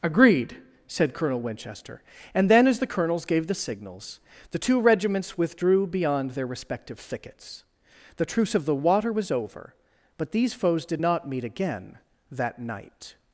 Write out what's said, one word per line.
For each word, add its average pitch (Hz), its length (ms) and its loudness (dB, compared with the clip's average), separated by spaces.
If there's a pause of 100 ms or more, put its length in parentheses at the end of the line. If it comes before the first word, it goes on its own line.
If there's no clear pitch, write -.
"Agreed," 170 540 6 (300)
said 151 260 0
Colonel 135 260 -2
Winchester, 110 600 -10 (320)
and 190 160 2
then 233 180 8
as 262 120 2
the - 80 -2
colonels 170 380 -2
gave 160 220 0
the 190 60 -2
signals 101 680 -10 (320)
the 165 80 -6
two 254 220 2
regiments 202 580 2
withdrew 185 480 2
beyond 147 460 -2
their 131 140 -6
respective 123 520 -10
thickets. - 680 -14 (520)
The 165 100 -2
truce - 280 0
of 160 120 0
the 147 100 2
water 196 360 2
was 208 180 -4
over, 120 440 -6 (440)
but 156 140 -6
these 233 220 0
foes 165 320 0
did 160 180 -4
not 165 300 0
meet 127 160 -4
again 104 540 -6 (320)
that 123 280 -4
night. - 560 -12 (180)